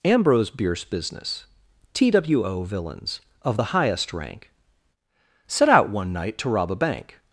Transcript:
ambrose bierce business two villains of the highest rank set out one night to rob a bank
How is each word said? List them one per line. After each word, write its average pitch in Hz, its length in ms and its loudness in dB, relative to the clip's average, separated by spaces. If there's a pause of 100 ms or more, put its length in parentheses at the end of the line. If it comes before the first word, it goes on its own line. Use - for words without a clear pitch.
ambrose 160 460 4
bierce 87 340 -2
business - 600 -8 (480)
two 151 720 2
villains 90 560 -8 (220)
of 120 160 0
the 120 180 -4
highest 127 380 0
rank 76 360 -10 (960)
set - 240 2
out 127 200 6
one 95 240 -4
night 87 240 -4
to - 120 -4
rob 95 220 0
a 95 60 -4
bank 139 420 -6 (140)